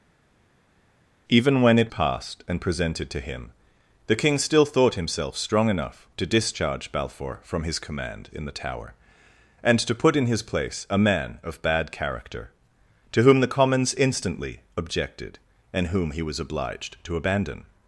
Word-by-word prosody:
Even 125 Hz, +2 st, +6 dB
when 115 Hz, -1 st, +8 dB
it 115 Hz, 0 st, +3 dB
passed 115 Hz, -1 st, -3 dB
and 90 Hz, -1 st, -4 dB
presented 85 Hz, -3 st, -2 dB
to -, -, -6 dB
him, -, -, -11 dB, 0.6 s
the 110 Hz, -, +4 dB
King 145 Hz, +4 st, +3 dB
still 150 Hz, +2 st, +5 dB
thought 130 Hz, -4 st, +4 dB
himself 85 Hz, -5 st, -4 dB
strong 110 Hz, +1 st, +2 dB
enough 75 Hz, -11 st, -5 dB
to -, -, -2 dB
discharge 110 Hz, -, 0 dB
Balfour 65 Hz, -3 st, -6 dB
from 85 Hz, -, -5 dB
his 80 Hz, -1 st, -2 dB
command 70 Hz, -4 st, -9 dB
in 75 Hz, -, -10 dB
the 70 Hz, -, -9 dB
Tower, -, -, -9 dB, 0.7 s
and 120 Hz, -1 st, +5 dB
to 120 Hz, +1 st, 0 dB
put 160 Hz, +7 st, +4 dB
in 140 Hz, -4 st, +3 dB
his 115 Hz, -2 st, 0 dB
place 110 Hz, -, -5 dB
a 100 Hz, -, +1 dB
man 100 Hz, -, +2 dB
of -, -, -11 dB
bad 80 Hz, -1 st, 0 dB
character; -, -, -7 dB, 0.6 s
to 115 Hz, -, +4 dB
whom 135 Hz, +1 st, +9 dB
the 125 Hz, -, +3 dB
Commons 130 Hz, -2 st, +3 dB
instantly 130 Hz, -9 st, -1 dB
objected, -, -, -5 dB, 0.3 s
and 90 Hz, -2 st, 0 dB
whom 85 Hz, -2 st, -2 dB
he 80 Hz, +3 st, -7 dB
was 75 Hz, -3 st, -5 dB
obliged -, -, -7 dB
to 85 Hz, -, -5 dB
abandon. 95 Hz, +3 st, -2 dB
105 Hz, 160 wpm, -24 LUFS, 80-125 Hz, 0.7 s, whom